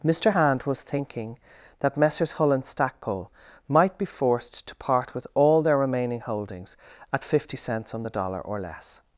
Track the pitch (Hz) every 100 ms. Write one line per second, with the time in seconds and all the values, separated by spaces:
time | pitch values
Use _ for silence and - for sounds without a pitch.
0 | 156 165 220 196 151 131 143 135 - 143
1 | 139 120 110 120 _ - - _ 139 147
2 | 151 - 160 - 151 135 - - 139 -
3 | - 98 82 _ - - - 147 190 -
4 | 196 - 127 120 - - - - - 127
5 | 127 127 - - 147 160 160 143 135 123
6 | 123 117 120 107 101 92 92 - - -
7 | - 135 - 151 - 135 - 113 113 113
8 | 113 107 95 92 - 104 90 - - -
9 | _